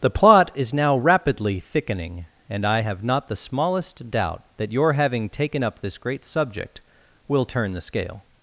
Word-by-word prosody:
The - - +3
plot 200 -3 +8
is 135 -3 -2
now 145 -1 +3
rapidly 130 - +2
thickening, 90 - -5 0.2
and 100 +1 -4
I 110 +2 +3
have 105 -3 -4
not 130 +4 0
the 110 - -5
smallest 155 - -3
doubt 110 -8 -3
that 110 0 -6
your 150 +6 +3
having 125 -7 0
taken 145 +2 -3
up 115 -4 -3
this 100 -2 -7
great 125 +3 -6
subject 150 -10 -4 0.5
will 140 -2 +2
turn 115 -6 -3
the 90 - -8
scale. - - -6
125 Hz, 180 wpm, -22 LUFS, 105-145 Hz, 0.5 s, plot